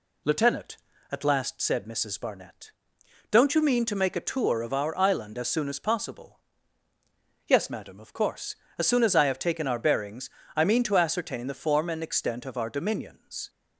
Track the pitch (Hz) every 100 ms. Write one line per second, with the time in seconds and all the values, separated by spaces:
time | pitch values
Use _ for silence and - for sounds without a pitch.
0 | _ _ 147 147 226 131 - - _ _
1 | _ 139 143 139 123 - - 127 101 113
2 | 107 - 117 95 90 _ - _ _ _
3 | _ - _ 220 277 311 302 240 233 202
4 | 190 180 - 269 185 117 117 135 151 170
5 | 196 160 104 107 120 160 143 139 - 220
6 | - - 78 _ _ _ _ _ _ _
7 | _ _ _ _ _ 254 - 117 98 95
8 | 110 - 202 - - - _ - 170 247
9 | 226 170 143 127 175 165 143 120 151 127
10 | 104 113 - - - - 170 240 233 196
11 | 165 - - 123 127 131 156 147 170 160
12 | 160 - 127 117 135 123 113 143 180 202
13 | 95 - _ - - _ _